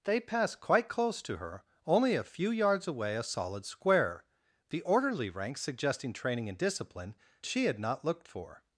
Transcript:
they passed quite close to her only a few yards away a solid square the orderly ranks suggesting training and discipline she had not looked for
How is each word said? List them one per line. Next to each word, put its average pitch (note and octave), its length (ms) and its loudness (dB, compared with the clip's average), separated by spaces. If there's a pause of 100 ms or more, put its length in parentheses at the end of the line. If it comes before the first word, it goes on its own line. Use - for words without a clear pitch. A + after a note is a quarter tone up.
they G#3+ 160 2
passed A3+ 400 -2
quite A3 300 4
close A#3 340 0
to G2 140 -4
her F2 260 -10 (220)
only A3 300 4
a A2+ 80 0
few G3 280 -2
yards G3+ 360 2
away A2 280 -2
a A#2 80 -2
solid G2 420 -4
square C#3 600 2 (440)
the D#3+ 120 -4
orderly G3+ 480 2
ranks F#2+ 320 -6
suggesting C3+ 520 -4
training A#2+ 360 -2
and F#2 80 -8
discipline G#2+ 580 -4 (300)
she B3+ 200 0
had B2 120 0
not A2 260 -2
looked E3+ 240 -2
for - 360 -12 (140)